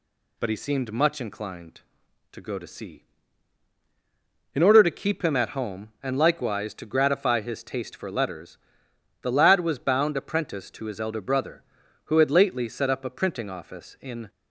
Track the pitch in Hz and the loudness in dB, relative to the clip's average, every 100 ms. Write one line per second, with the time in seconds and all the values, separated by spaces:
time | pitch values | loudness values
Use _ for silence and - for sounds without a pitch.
0 | _ _ _ _ 113 110 - 139 113 113 | _ _ _ _ -4 -2 -2 -2 -2 0
1 | 147 - 113 - 101 87 85 - _ _ | 0 0 -10 -8 -8 -8 -14 -20 _ _
2 | _ _ _ - 92 98 85 - 101 76 | _ _ _ -14 -8 -8 -8 -12 -12 -14
3 | _ _ _ _ _ _ _ _ _ _ | _ _ _ _ _ _ _ _ _ _
4 | _ _ _ _ _ 143 180 220 180 - | _ _ _ _ _ 2 8 8 8 2
5 | 202 196 170 139 113 135 113 92 110 _ | -4 0 0 0 0 -2 -4 -6 -12 _
6 | 135 131 165 170 120 101 104 - 107 131 | -6 2 2 2 -2 -2 -4 -8 -4 0
7 | 139 139 127 117 107 110 - 127 110 - | 2 2 0 0 -2 -8 -6 -6 -6 -10
8 | 101 104 127 80 85 - _ _ _ _ | -6 -2 -2 -4 -14 -20 _ _ _ _
9 | _ _ 127 131 165 190 165 139 - 131 | _ _ -2 4 6 6 2 -2 0 0
10 | 147 139 - 165 156 101 - - 110 98 | 0 -4 -4 -4 -4 -10 -10 -10 -8 -4
11 | 110 110 98 135 101 - _ _ _ _ | -4 -4 -2 -2 -2 -14 _ _ _ _
12 | _ 160 143 151 202 127 120 - 135 131 | _ 4 6 6 4 2 -6 -2 -2 0
13 | 123 - 185 139 107 90 - 92 - - | -4 -2 -2 -2 -8 -8 -10 -14 -14 -16
14 | 135 120 104 _ _ | -10 -10 -10 _ _